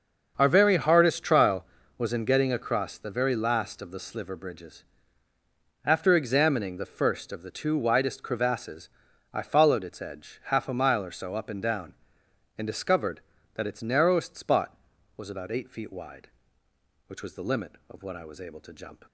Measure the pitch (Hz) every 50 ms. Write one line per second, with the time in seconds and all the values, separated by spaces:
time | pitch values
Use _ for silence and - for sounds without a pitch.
0 | _ _ _ _ _ _ _ - 139 139 139 190 208 208 196 151 - 151 165 170
1 | 170 170 - - - - 160 147 127 107 95 95 - _ _ _ _ _ _ _
2 | 120 104 117 117 113 110 131 135 135 131 127 113 - - 123 104 98 - - -
3 | - 107 98 120 131 135 127 113 110 117 120 113 104 - - - 104 87 90 95
4 | - - - 117 98 90 95 82 95 92 87 82 85 80 - - _ _ _ _
5 | _ _ _ _ _ _ _ _ _ _ _ _ _ _ _ _ _ 143 160 -
6 | - 190 180 165 143 113 123 139 151 160 143 120 104 95 90 90 98 - - -
7 | 143 123 98 - - - 98 85 87 92 _ - - 151 156 151 113 117 117 131
8 | 131 131 - - - - 127 104 120 123 123 - - - 78 82 - _ _ _
9 | _ _ _ _ _ _ - 113 95 - - 147 156 156 131 110 92 87 - -
10 | 98 82 71 76 - - - - - - 135 131 - - 123 123 135 135 123 107
11 | 95 90 - - 98 90 95 110 - - 104 98 95 113 113 101 87 76 - _
12 | _ _ _ _ _ _ _ _ _ _ _ - 110 107 107 - - - 185 160
13 | 113 92 80 - _ _ _ _ _ _ _ - 107 104 98 - 117 110 127 143
14 | 160 180 185 170 - - _ - - - 143 107 90 - _ _ _ _ _ _
15 | _ _ _ - 104 95 98 95 92 92 113 131 110 - - 117 110 - 95 90
16 | 82 73 69 67 - _ _ _ _ _ _ _ _ _ _ _ _ _ _ _
17 | _ _ 98 - - 90 - - 90 104 131 117 92 - - _ _ _ - -
18 | 98 95 90 87 82 78 76 82 92 85 76 78 - - 80 76 87 78 76 _
19 | - _